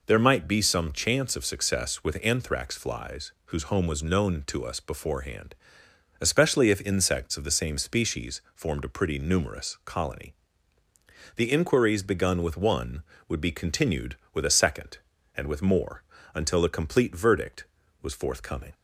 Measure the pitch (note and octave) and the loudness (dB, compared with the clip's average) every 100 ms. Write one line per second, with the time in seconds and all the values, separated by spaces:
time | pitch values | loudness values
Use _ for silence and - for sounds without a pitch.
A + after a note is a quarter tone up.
0 | - A2 B2+ B2+ D#2 G#2+ G2+ F2+ E2 - | 4 6 6 4 2 2 2 2 0 -2
1 | - C3 B2+ C#2 - - - B1 A#1+ - | -2 -2 -2 -4 -6 -4 -2 -2 -2 -4
2 | D#2 - A2+ B2 - B1 B1+ - - A1+ | -4 -2 0 -2 -2 -4 -4 -8 -6 -6
3 | A#1 C#2 - _ _ E2+ - G2+ E2+ D2 | -8 -12 -14 _ _ -6 0 0 0 -2
4 | D#2 F#2 G2+ D#2+ C#2 D2 A#1+ - - D2 | 0 2 2 -2 -4 -6 -6 -10 -8 -6
5 | D#2+ C#2 C2 G#1+ G1+ - - - - _ | -4 -4 -6 -12 -16 -20 -20 -20 -20 _
6 | _ _ - - D#3 D3+ A#2 G2 G#2 G2 | _ _ 2 4 4 6 6 4 2 2
7 | - C2 - - D2 - D#2+ D2 - A#2 | 2 0 -2 -8 -2 -2 -2 -4 -2 0
8 | A2+ - A#1 - _ - E2 D2 C2+ - | 0 -4 -8 -10 _ -8 -4 -4 -6 -2
9 | F2 C#2+ D2+ F#2 C2 G#1 - - - F#2 | -2 -2 0 0 0 -8 -10 -12 -8 -4
10 | D2+ - - _ _ _ _ _ _ _ | -4 -6 -16 _ _ _ _ _ _ _
11 | _ - - - A#2 D3 F3 C3+ A2 G#2+ | _ -20 -12 -2 2 2 4 4 4 2
12 | G2 F#2 F#2 F2+ E2+ E2+ G#2+ D#2 A#1+ C2+ | 0 0 2 2 0 0 0 2 -2 -8
13 | - - _ D#2+ E2 - F2 - C3+ C#2+ | -12 -20 _ -4 -2 -2 -4 0 0 0
14 | A#1+ - _ - C#2+ - E2 - - - | -4 -12 _ -2 2 4 4 0 -16 -20
15 | _ _ _ - C#2+ D2+ G2 F#2 - - | _ _ _ -8 -4 0 4 2 2 -10
16 | _ - - D#2 D#2 F2 E2+ - D#2+ B2+ | _ -20 -10 -6 0 2 2 0 0 2
17 | B2 F2 A2+ G2+ - - - _ _ _ | 2 2 2 2 0 -12 -20 _ _ _
18 | - - C2+ B1+ - C2+ D2 - | -12 -6 -6 -6 -8 -10 -10 -18